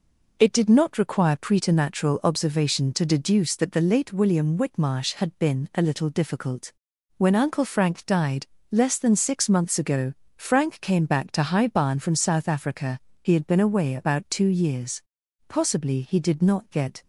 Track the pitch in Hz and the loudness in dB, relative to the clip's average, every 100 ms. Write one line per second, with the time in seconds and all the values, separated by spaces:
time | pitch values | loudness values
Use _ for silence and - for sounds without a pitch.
0 | _ _ _ _ 226 233 208 240 320 - | _ _ _ _ 2 4 4 4 4 -2
1 | 196 - 165 147 - 196 180 165 147 - | -2 2 0 0 0 0 2 2 0 -2
2 | 151 143 170 160 160 151 147 - 135 - | -2 0 0 0 -2 0 -2 0 -2 -2
3 | 160 156 143 208 165 - - 165 175 247 | 0 0 2 0 0 -2 -2 0 2 0
4 | 285 190 208 165 151 170 269 - 147 131 | -2 -2 0 2 0 0 -2 -2 -2 -2
5 | 135 - 175 _ 156 131 143 - 165 143 | -6 -4 -6 _ -2 -2 -4 -2 -2 0
6 | 156 147 160 143 131 127 - _ _ _ | -2 -2 -4 -4 -6 -8 -12 _ _ _
7 | _ _ 190 202 294 294 262 - 180 175 | _ _ 2 4 2 -2 -2 0 0 -2
8 | - 185 147 135 - - _ 208 254 - | -2 0 0 -4 -8 -20 _ 0 0 0
9 | 247 214 - 277 - 185 175 - 151 139 | 2 2 0 -4 0 2 2 -4 -2 -2
10 | 131 - - _ - 262 311 - - 185 | -2 -8 -20 _ 0 0 0 -6 -2 0
11 | 156 143 - - 147 185 240 180 139 139 | 2 0 -2 -4 0 0 0 0 0 -2
12 | 175 160 - 160 160 147 143 - 135 127 | -2 -2 0 0 -2 -4 -4 -6 -6 -8
13 | - - - 170 151 175 208 208 147 131 | -14 -6 0 0 2 2 2 0 -2 -2
14 | 156 143 - - 196 180 170 127 123 - | -2 -2 -4 0 0 2 0 -2 -6 -12
15 | _ _ _ _ _ 294 330 - 143 131 | _ _ _ _ _ -2 -2 -2 -2 -4
16 | 131 185 165 156 180 196 - 156 135 - | 0 -2 0 0 2 0 -2 -6 -6 -8